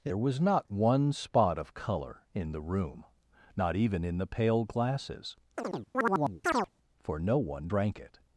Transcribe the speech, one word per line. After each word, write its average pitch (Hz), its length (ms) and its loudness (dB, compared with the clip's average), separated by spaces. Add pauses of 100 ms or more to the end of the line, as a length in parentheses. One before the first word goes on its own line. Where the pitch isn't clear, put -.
There 95 140 -2
was 131 240 2
not 185 300 2
one 127 420 4
spot 92 460 2
of - 160 -10
colour 78 480 -4 (100)
in 80 200 -4
the 78 80 -4
room, 85 440 -4 (500)
not 85 200 0
even 98 280 2
in 87 140 -2
the 92 80 0
pale 113 400 0
glasses, 123 680 -4 (1600)
for 78 180 -6
no 107 220 2
one 76 280 -4
drank 101 320 0
it. - 220 -20 (180)